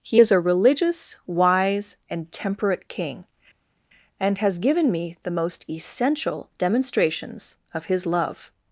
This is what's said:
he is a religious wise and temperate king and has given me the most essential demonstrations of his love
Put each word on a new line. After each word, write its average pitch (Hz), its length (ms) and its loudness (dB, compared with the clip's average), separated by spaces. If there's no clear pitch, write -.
he 233 200 4
is 226 120 8
a 190 80 6
religious 233 880 2
wise 190 680 0
and 165 200 -8
temperate 202 580 -4
king 151 360 -8
and 190 200 0
has 196 200 0
given 294 320 2
me 170 320 -4
the 180 80 -4
most 170 380 -4
essential 180 880 -2
demonstrations 196 1000 -2
of 160 120 -6
his 180 220 -2
love 165 440 -4